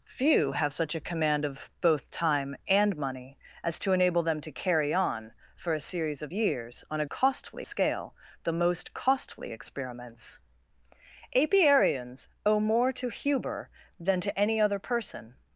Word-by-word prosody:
Few 255 Hz, -, +2 dB
have 145 Hz, 0 st, 0 dB
such 160 Hz, +1 st, 0 dB
a -, -, -2 dB
command 155 Hz, -2 st, 0 dB
of 135 Hz, -2 st, -7 dB
both 160 Hz, -4 st, +2 dB
time 145 Hz, -4 st, 0 dB
and 200 Hz, -1 st, +4 dB
money 130 Hz, -1 st, -6 dB, 0.3 s
as 170 Hz, -1 st, +1 dB
to 195 Hz, -, 0 dB
enable 180 Hz, -2 st, +3 dB
them 160 Hz, -2 st, -1 dB
to 155 Hz, +1 st, -8 dB
carry 155 Hz, -5 st, 0 dB
on, 115 Hz, -12 st, -1 dB, 0.2 s
for 165 Hz, -2 st, -2 dB
a -, -, -3 dB
series 155 Hz, -2 st, 0 dB
of 150 Hz, -, -8 dB
years, 125 Hz, -, -2 dB
on 155 Hz, 0 st, -2 dB
a -, -, +1 dB
costly 265 Hz, 0 st, 0 dB
scale, -, -, 0 dB, 0.3 s
the 165 Hz, -, 0 dB
most 175 Hz, +1 st, +1 dB
costly 265 Hz, 0 st, 0 dB
experiments. 120 Hz, -1 st, -3 dB, 1.0 s
Apiarians 275 Hz, -, +4 dB, 0.2 s
owe 210 Hz, 0 st, +4 dB
more 230 Hz, +4 st, +2 dB
to 250 Hz, 0 st, -3 dB
Huber 280 Hz, +2 st, -2 dB, 0.3 s
than 185 Hz, +1 st, +1 dB
to 200 Hz, +1 st, -2 dB
any 220 Hz, +2 st, +2 dB
other 205 Hz, -1 st, +3 dB
person. 200 Hz, -, -3 dB
165 Hz, 155 wpm, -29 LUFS, 145-210 Hz, 1.0 s, and